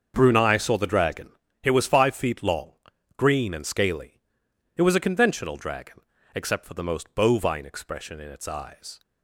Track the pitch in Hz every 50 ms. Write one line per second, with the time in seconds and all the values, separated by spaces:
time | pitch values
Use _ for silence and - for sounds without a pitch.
0 | _ _ - 123 131 127 117 113 113 110 107 107 - - 117 101 101 98 104 98
1 | 87 78 - - - - _ _ _ _ _ _ - 139 131 127 117 - - 135
2 | 131 135 - - - 123 113 - - 98 85 78 69 - _ _ _ - _ _
3 | _ _ _ - 127 143 139 135 120 101 85 78 73 - - - 101 95 85 73
4 | - - _ _ _ _ _ _ _ _ _ _ _ _ _ - 175 180 180 185
5 | - 196 185 226 240 233 226 - - 82 73 76 - 76 71 65 - - - -
6 | _ _ _ _ _ _ _ 98 85 - 107 98 - - 87 87 87 87 82 76
7 | - _ _ - 104 113 123 110 95 87 78 76 69 69 - - - - 78 76
8 | - - 82 76 76 73 71 71 - 82 78 73 67 64 - _ - - - -
9 | _ _ _ _